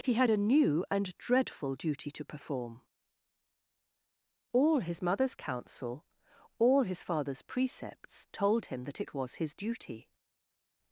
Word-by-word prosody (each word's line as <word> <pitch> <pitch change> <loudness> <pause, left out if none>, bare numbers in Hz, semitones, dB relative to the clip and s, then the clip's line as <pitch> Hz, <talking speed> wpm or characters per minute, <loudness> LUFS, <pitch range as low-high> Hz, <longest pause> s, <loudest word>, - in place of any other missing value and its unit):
He 255 - +3
had 245 0 +5
a 215 - +5
new 205 - +5
and 200 -2 0
dreadful 245 - +1
duty 145 0 -3
to 150 0 -7
perform. 125 -5 -7 1.7
All 290 +4 +6
his 170 -4 -4
mother's 200 +9 +2
counsel, 125 +1 -6 0.5
all 260 +4 +6
his 185 -5 -3
father's 145 -5 -2
precepts 255 0 -4
told 215 +2 +2
him 125 -1 -6
that 145 - -7
it - - -6
was 130 -4 -4
his 155 -3 -3
duty. 200 - -6
175 Hz, 130 wpm, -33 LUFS, -, 1.7 s, All